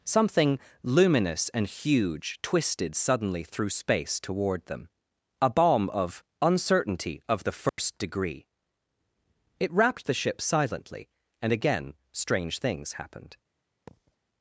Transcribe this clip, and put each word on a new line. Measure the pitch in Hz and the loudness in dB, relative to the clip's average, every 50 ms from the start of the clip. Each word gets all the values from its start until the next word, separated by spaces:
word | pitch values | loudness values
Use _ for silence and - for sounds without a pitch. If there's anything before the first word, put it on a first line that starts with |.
| _ | _
Something | - - 220 220 196 - - 156 143 139 - - - - _ | 2 2 2 2 4 4 4 4 4 2 0 -4 -16 -20 _
luminous | - 123 127 170 190 185 156 123 98 87 80 - - - | -4 2 6 6 6 6 6 4 4 2 0 -2 -4 -2
and | - 113 104 | -2 -2 -2
huge | 98 - - - 147 143 123 104 87 78 76 - - - - | -2 -4 -6 0 2 4 4 4 2 -2 -4 -8 -10 -8 -8
twisted | - - - 170 147 - - - 92 80 78 | -4 0 0 0 0 0 -2 -2 -4 -4 -4
suddenly | - - - 131 120 110 98 90 85 82 | -4 0 0 0 0 0 -2 -2 -4 -6
through | - - - 107 101 | -6 -4 -2 -2 -2
space | - - - - 117 90 71 - - - | -4 -4 0 0 0 0 0 -4 -6 -6
toward | - - 95 98 101 98 92 87 _ | -4 -6 -2 -2 0 0 -2 -4 _
them, | - 76 62 - - _ _ _ _ _ _ _ _ _ _ | -8 -10 -10 -10 -16 _ _ _ _ _ _ _ _ _ _
a | 135 131 | 0 2
bomb | 117 170 165 175 139 113 98 92 | 4 4 6 6 6 4 2 2
of | - 98 92 85 85 - _ _ _ _ | 0 -2 -2 -2 -4 -12 _ _ _ _
"Uncertainty | - 165 180 180 - - 190 185 - - 95 82 - 87 73 67 _ - | 2 2 2 2 2 2 2 2 2 0 -4 -4 -4 -8 -8 -8 _ -2
of | 113 95 - | -2 0 0
the | 104 | -4
First | - - - 139 _ - - - _ _ | -4 -2 -4 -4 _ -2 -8 -8 _ _
Degree." | 104 85 - 98 95 85 71 69 - _ _ _ _ _ _ _ _ _ _ _ _ _ _ _ _ _ _ _ _ _ _ _ | -8 -6 -4 -4 -4 -4 -4 -8 -16 _ _ _ _ _ _ _ _ _ _ _ _ _ _ _ _ _ _ _ _ _ _ _
It | 180 170 | -4 0
wrapped | 160 190 220 247 247 - - | 2 2 2 2 2 -2 -4
the | - 127 | -4 -2
ship | - - 113 - - | 0 -2 -2 -4 -2
silently | - - - 156 147 113 95 - - - - 101 - _ _ _ _ _ _ _ | -4 0 0 0 0 0 -4 -8 -8 -12 -14 -14 -14 _ _ _ _ _ _ _
and | - 113 | 0 0
again | 117 110 - 147 127 82 69 69 - _ _ _ | 0 2 2 0 0 0 -4 -10 -14 _ _ _
strange | _ - - - 123 95 87 82 - - | _ -10 -2 0 0 0 0 -4 -6 -2
things | - 127 95 71 73 - | -2 -2 -2 -4 -8 -12
happened. | - - 73 - - - - - - _ _ _ _ _ _ _ _ _ _ - _ _ _ _ _ _ _ _ _ _ | -12 -12 -12 -12 -14 -18 -18 -18 -20 _ _ _ _ _ _ _ _ _ _ -20 _ _ _ _ _ _ _ _ _ _